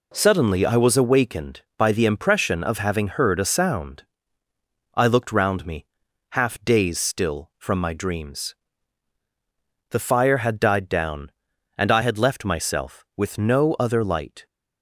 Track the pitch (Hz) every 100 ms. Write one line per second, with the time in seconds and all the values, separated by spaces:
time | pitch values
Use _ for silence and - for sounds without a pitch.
0 | _ - 202 196 113 92 95 117 123 135
1 | 120 135 127 90 69 - _ _ 110 110
2 | 110 104 - 208 - 85 85 110 104 104
3 | 104 - 120 87 95 - 185 107 71 69
4 | _ _ _ _ _ _ _ _ _ -
5 | 120 120 - 107 98 92 80 78 _ _
6 | _ _ _ - 120 - - 113 90 80
7 | - - 87 73 76 _ - 95 85 82
8 | 95 85 73 71 - - _ _ _ _
9 | _ _ _ _ _ _ _ _ _ 113
10 | - 123 135 135 113 107 110 101 95 87
11 | 80 73 71 _ _ _ _ - 101 113
12 | 117 104 123 - 104 82 - 76 65 -
13 | _ - 101 - 107 131 156 - 117 117
14 | 101 82 71 - _ _ _ _